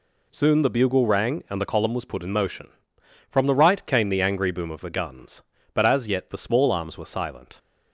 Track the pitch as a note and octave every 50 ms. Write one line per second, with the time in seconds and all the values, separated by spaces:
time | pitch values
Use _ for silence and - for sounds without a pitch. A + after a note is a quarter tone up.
0 | _ _ _ _ _ _ - - D3 D#3 D3+ D#3 D3+ B2+ G2+ A#2 B2+ B2+ B2 C3
1 | B2 G#2+ G2+ G2 G#2+ A#2+ C#3 F3 - _ G2+ G2 G2 - - G#2+ G#2+ A2+ A#2+ B2
2 | - - - F#2+ E2+ F#2 G2+ G#2+ G2+ F#2 - - - - _ _ _ _ _ _
3 | _ _ - _ _ _ - C3+ C3 C#3 C3+ C3 D3+ F3 G3+ G3 _ - C#3 A#2+
4 | G#2+ G2+ G2 F#2+ F#2 G2 G2 F#2 F#2+ F#2 E2+ F2+ E2+ E2 D#2+ D2+ - E2+ D#2+ G2
5 | F2 D2 C2+ B1+ A#1 - - - _ _ _ _ _ _ _ G#2+ G#2+ A2+ C3 C#3+
6 | A#2+ G#2+ G2 F#2 - _ - - - - A#2+ B2 C#3 C3 G2 E2+ E2 D#2+ - -
7 | D#2+ - - G#2 F2 D#2 C2+ B1 C2 _ - _ _ _ _ _ _ _